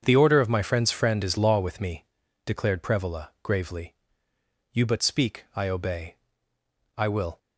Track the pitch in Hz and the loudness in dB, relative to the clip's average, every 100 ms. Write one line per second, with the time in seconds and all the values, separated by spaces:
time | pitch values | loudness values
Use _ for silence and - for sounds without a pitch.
0 | - 127 151 147 113 113 98 123 117 - | 6 6 6 6 4 0 2 0 0 0
1 | 117 107 95 104 107 104 90 - 92 82 | 0 0 -2 0 2 2 0 -6 -8 -8
2 | _ _ _ _ - 107 107 92 - 107 | _ _ _ _ -8 -2 -2 -2 -2 -2
3 | 92 82 76 _ - 98 87 87 85 _ | -2 -8 -12 _ -2 -2 -2 -10 -12 _
4 | _ _ _ _ _ _ _ 120 117 113 | _ _ _ _ _ _ _ -2 0 0
5 | - - 120 - _ - 98 92 92 85 | -2 0 -2 -4 _ -6 -4 -2 -4 -6
6 | 80 _ _ _ _ _ _ _ _ - | -10 _ _ _ _ _ _ _ _ -4
7 | 107 104 87 - _ | -2 -2 -4 -8 _